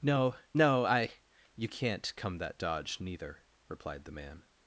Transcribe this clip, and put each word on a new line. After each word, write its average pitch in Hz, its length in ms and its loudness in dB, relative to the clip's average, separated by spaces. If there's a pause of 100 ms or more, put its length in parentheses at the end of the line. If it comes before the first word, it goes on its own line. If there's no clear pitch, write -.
No, 135 340 4 (180)
no 135 320 6
I 117 240 2 (460)
you 113 120 -4
can't - 480 -4
come 92 220 -4
that 80 200 -6
dodge, 80 420 -4
neither," 87 440 -8 (240)
replied 73 380 -10
the 80 60 -12
man. 73 340 -14 (220)